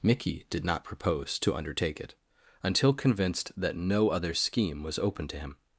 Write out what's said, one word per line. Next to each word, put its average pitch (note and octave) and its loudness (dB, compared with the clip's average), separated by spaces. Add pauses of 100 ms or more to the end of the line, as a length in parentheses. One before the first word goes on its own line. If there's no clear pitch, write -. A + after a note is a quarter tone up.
Mickey F#2+ 0
did E2+ -4
not E2+ 0
propose D#2+ -2
to - 2
undertake D2+ -4
it - -12 (480)
until C3+ 4
convinced G2 0
that F2 -2
no G2 4
other E2+ 0
scheme D#2 0
was D#2 -6
open F2+ -2
to D2 -8
him. D2 -8 (220)